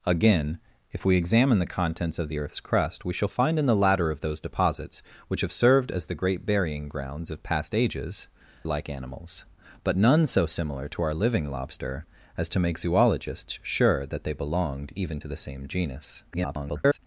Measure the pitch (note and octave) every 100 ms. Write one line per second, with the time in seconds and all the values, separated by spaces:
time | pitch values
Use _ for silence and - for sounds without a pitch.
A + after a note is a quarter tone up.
0 | - F2 A2 F#2 D2 E2+ _ _ _ -
1 | G2 F#2 F2 A2+ C#3 G#2+ F2 - E2+ D#2+
2 | E2+ E2+ D2+ D2+ D2 - - G#2+ D#2 -
3 | F2+ F2 G2+ - C#3 D#3+ C#3+ G#2 G2 F#2+
4 | E2 D2+ D#2 D#2 D2+ - F2 D2 D2 -
5 | - - - F#2+ F2 - A#2+ C3+ B2+ F2+
6 | - E2+ F#2 F#2 G#2+ G#2 E2+ D2 D2 D2
7 | C2+ D2 D#2+ D#2 - D#2 - G#2+ B2 C#2
8 | D#2 - - _ - - D#2+ D2 D2 C#2
9 | C2 C2+ E2 - - - - - F#2 F2+
10 | A2+ D#3 D#3 - E2 - D#2 C#2 C#2+ -
11 | D#2+ D#2 A2+ A2 D2 C2+ C#2 - C2 C2+
12 | - - - - F2 F#2+ F2 E2 F2 F2+
13 | A#2+ D2+ - - - - - - A#2+ D2
14 | C#2 D#2 D#2 D2 D2+ F2+ E2 C#2 C#2+ -
15 | E2+ D2+ D2 C#2+ - C2+ C2+ F2+ E2 C2
16 | - - _ F2 E2 D2 C#2+ D2+ C#3 -